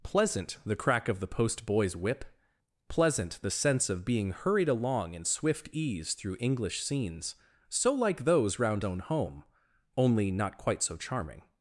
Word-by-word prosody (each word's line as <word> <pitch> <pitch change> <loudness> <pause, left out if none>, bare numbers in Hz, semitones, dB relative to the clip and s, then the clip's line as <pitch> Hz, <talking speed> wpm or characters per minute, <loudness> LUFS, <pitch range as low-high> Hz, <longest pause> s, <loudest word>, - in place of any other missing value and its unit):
Pleasant 210 +2 +1
the 105 +1 -1
crack 120 0 +2
of 110 -6 0
the 95 - -5
post 115 +4 -1
boy's 100 -3 +2
whip! - - -3 0.6
Pleasant 135 - +2
the 100 - -3
sense 135 +2 +3
of 90 -2 -3
being 105 -3 0
hurried 190 - +2
along 120 - 0
in 85 -1 -11
swift 155 - +1
ease 120 - -2
through 95 -3 -7
English 120 -2 -1
scenes, 105 - -3 0.3
so 250 +2 +4
like 225 -10 0
those 125 - +4
round 110 -3 +1
own 90 -3 -3
home, 95 - -3 0.5
only 115 -6 +4
not 100 0 -2
quite - - -1
so - - +1
charming. - - -7
115 Hz, 165 wpm, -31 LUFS, 95-145 Hz, 0.6 s, so